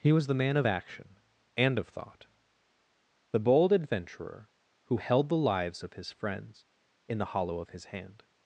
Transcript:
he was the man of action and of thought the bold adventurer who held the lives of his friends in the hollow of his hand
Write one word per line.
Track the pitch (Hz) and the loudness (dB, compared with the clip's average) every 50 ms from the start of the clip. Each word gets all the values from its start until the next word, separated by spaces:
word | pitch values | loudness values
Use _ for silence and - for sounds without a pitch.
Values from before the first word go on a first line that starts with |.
he | - 147 | 6 4
was | 156 160 143 | 4 4 2
the | 135 135 131 | 0 0 0
man | 131 135 139 | 2 2 2
of | 147 131 | 2 2
action | 113 95 90 - - - - - - - _ _ _ _ _ _ _ _ | 2 0 0 -4 -10 -18 -18 -18 -20 -20 _ _ _ _ _ _ _ _
and | - 123 135 131 | 2 2 2 2
of | 113 90 - | 0 -4 -6
thought | _ - - 107 - _ - _ _ _ _ _ _ _ _ _ _ _ _ _ _ _ _ _ _ _ _ _ - | _ -14 -14 -14 -18 _ -20 _ _ _ _ _ _ _ _ _ _ _ _ _ _ _ _ _ _ _ _ _ -4
the | 113 | 0
bold | 104 120 127 151 175 185 202 | 4 4 6 6 6 4 2
adventurer | 190 160 - 117 95 85 - - - 85 - - - 107 _ _ _ _ _ _ _ _ | 2 2 -2 -4 -6 -6 -10 -14 -14 -12 -12 -12 -16 -20 _ _ _ _ _ _ _ _
who | _ 131 | _ -2
held | 107 - - 123 131 143 147 | -2 2 2 2 2 2 2
the | 170 160 151 | 0 0 2
lives | 120 98 92 90 87 87 - - | 0 0 0 -2 -4 -6 -10 -14
of | 87 - | -14 -12
his | 95 90 - | -14 -14 -14
friends | - _ - 104 95 98 104 113 110 - _ _ _ _ _ _ _ _ _ | -12 _ -6 -6 -6 -6 -10 -14 -20 -20 _ _ _ _ _ _ _ _ _
in | - 117 | -8 -4
the | 107 101 - - | -4 -4 -2 -2
hollow | 98 92 87 87 85 | -4 -2 -2 -4 -6
of | 85 - | -8 -10
his | - 90 - | -14 -18 -14
hand | - - 95 92 95 104 110 _ _ _ _ _ | -12 -12 -12 -12 -14 -20 -20 _ _ _ _ _